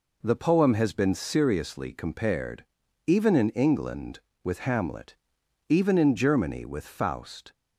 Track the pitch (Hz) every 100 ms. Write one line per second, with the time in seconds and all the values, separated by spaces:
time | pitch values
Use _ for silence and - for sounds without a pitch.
0 | _ _ 107 113 - 165 143 107 110 -
1 | 98 90 - 156 143 90 73 - 65 -
2 | 82 - 110 80 60 60 _ _ _ _
3 | - 196 214 160 110 110 147 139 64 65
4 | 62 - _ _ 90 90 131 120 82 55
5 | - _ _ _ _ _ _ 160 196 185
6 | 147 110 131 147 78 62 60 73 - -
7 | 101 64 60 - - _ _